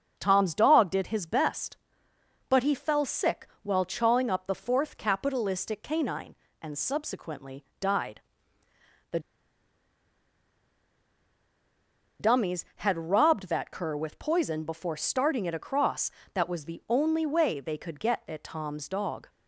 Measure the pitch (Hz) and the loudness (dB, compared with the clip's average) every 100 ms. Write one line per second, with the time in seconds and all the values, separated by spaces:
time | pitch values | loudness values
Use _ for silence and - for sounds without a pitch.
0 | _ _ 202 196 190 160 233 294 190 190 | _ _ 4 4 4 4 8 8 6 0
1 | 185 214 165 240 311 - - - _ _ | 0 -4 0 0 0 -2 -12 -14 _ _
2 | _ _ _ _ _ 254 254 285 - 294 | _ _ _ _ _ 2 4 0 0 0
3 | 285 - 339 - - _ 202 185 185 - | 0 0 -2 -2 -12 _ -2 0 0 0
4 | 233 240 254 185 - 190 - 247 302 - | 2 2 2 -2 -2 -6 0 0 0 -4
5 | 214 196 269 254 202 185 - 214 - 320 | -2 0 0 -2 -2 -4 -4 -8 -4 -2
6 | 247 147 - - _ _ 160 147 - 285 | -2 -4 -8 -20 _ _ -10 -6 -4 -4
7 | 294 - - 147 135 135 _ _ 190 196 | -4 -10 -8 -10 -10 -14 _ _ 0 0
8 | 127 139 _ _ _ _ _ _ _ _ | -2 -10 _ _ _ _ _ _ _ _
9 | _ 170 - _ _ _ _ _ _ _ | _ -4 -4 _ _ _ _ _ _ _
10 | _ _ _ _ _ _ _ _ _ _ | _ _ _ _ _ _ _ _ _ _
11 | _ _ _ _ _ _ _ _ _ _ | _ _ _ _ _ _ _ _ _ _
12 | _ _ 196 247 185 180 - - 208 165 | _ _ 2 2 2 -2 -8 -4 -2 0
13 | 165 202 311 254 180 156 - - 160 151 | 2 4 4 2 0 -2 -2 -6 -4 -2
14 | 156 - - 349 208 156 156 160 180 151 | -4 -6 0 0 0 -2 -4 -6 -6 -4
15 | - 254 285 269 180 160 - 269 226 131 | -4 0 0 0 -2 -6 -4 0 0 0
16 | - - - 190 175 175 147 170 - 247 | -8 -8 -8 -4 -2 -2 -6 -12 0 2
17 | 311 320 320 320 294 147 135 156 - 147 | 2 0 0 2 2 0 -4 -6 -6 -4
18 | 220 240 - 156 - 160 151 147 - 190 | -2 -2 -6 -12 -8 -6 -4 -6 -6 -4
19 | 190 120 - _ | -2 -6 -12 _